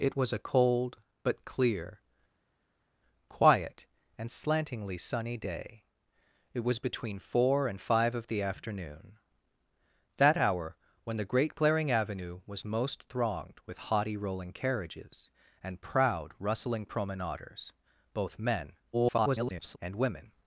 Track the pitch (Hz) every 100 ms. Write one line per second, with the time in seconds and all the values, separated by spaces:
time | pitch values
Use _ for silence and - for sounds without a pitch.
0 | 135 139 123 110 - 131 123 123 123 -
1 | _ _ 127 - - - 127 98 85 -
2 | _ _ _ _ _ _ _ _ _ _
3 | _ _ _ - 151 117 85 - - _
4 | _ - 113 - 151 156 151 113 101 92
5 | - 120 113 120 98 82 - 110 _ _
6 | _ _ _ _ _ 127 117 117 131 -
7 | 113 98 - 123 127 139 135 98 - 113
8 | 117 120 - 107 98 95 - 101 80 73
9 | 98 104 _ _ _ _ _ _ _ _
10 | _ - 143 160 117 90 80 - _ _
11 | - 110 101 123 151 - 156 160 151 120
12 | 107 98 87 90 - 101 104 110 135 -
13 | - 123 113 87 - - - 95 - 107
14 | 107 104 101 95 90 - 131 123 82 -
15 | - - - _ _ _ 95 95 - 135
16 | 131 90 73 - 98 110 123 113 104 117
17 | 98 95 90 73 - - - _ _ _
18 | _ 110 98 - 117 101 78 - _ 120
19 | 120 117 107 120 123 92 - - 92 98
20 | 127 85 110 _